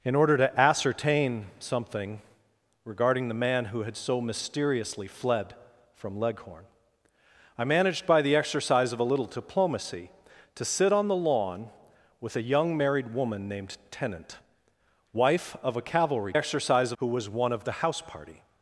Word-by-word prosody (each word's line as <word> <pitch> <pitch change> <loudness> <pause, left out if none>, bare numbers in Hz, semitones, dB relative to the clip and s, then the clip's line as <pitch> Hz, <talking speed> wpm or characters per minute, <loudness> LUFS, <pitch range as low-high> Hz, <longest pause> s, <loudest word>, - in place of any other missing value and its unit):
In 125 +1 0
order 150 +1 +6
to 135 -1 +2
ascertain 140 -4 +3
something 105 -4 -6 0.6
regarding 125 +3 +1
the 115 - -5
man 125 +1 +1
who 110 +1 -5
had 110 0 -9
so 125 +3 -2
mysteriously 120 -2 -3
fled 120 +1 -2 0.4
from 100 -3 -10
Leghorn, 115 0 -5 0.9
I 120 - -3
managed 185 +4 +2
by 160 -3 +7
the 140 +1 +4
exercise 145 -5 +2
of 120 - -7
a 120 - +2
little 130 -1 0
diplomacy 135 - -3 0.5
to - - -7
sit 195 +1 +3
on 205 0 +4
the 195 - +2
lawn 115 - -1 0.5
with - - -9
a - - -1
young 145 +7 +1
married 140 -5 0
woman 110 -6 -3
named 100 -1 -9
Tennant, - - -8 0.7
wife 130 +9 +2
of 130 -2 -3
a 120 - -4
cavalry 150 -9 0
exercise, 145 -5 +2
who 125 - -2
was 120 -3 -3
one 120 +4 -1
of 115 -4 -4
the - - -3
house 165 0 -1
party. 80 - -17
125 Hz, 155 wpm, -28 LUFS, 115-150 Hz, 0.9 s, by